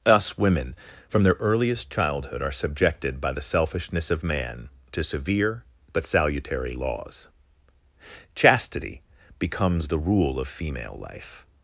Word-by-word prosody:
Us 105 -3 +6
women 85 -12 0 0.3
from 110 - +2
their 95 -1 +5
earliest 115 +2 0
childhood 70 -2 -3
are - - -3
subjected 70 -2 0
by - - -2
the 70 +2 -7
selfishness 80 +2 +3
of 80 -2 -2
man 65 -6 -5 0.2
to - - -3
severe 105 - +1 0.3
but - - -1
salutary 70 -4 +1
laws. 65 +2 -6 1.1
Chastity - - +4 0.4
becomes 85 -4 -1
the 80 - -2
rule 80 -6 0
of 65 - -5
female 70 -7 -8
life. - - -13
80 Hz, 130 wpm, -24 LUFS, 70-95 Hz, 1.1 s, Us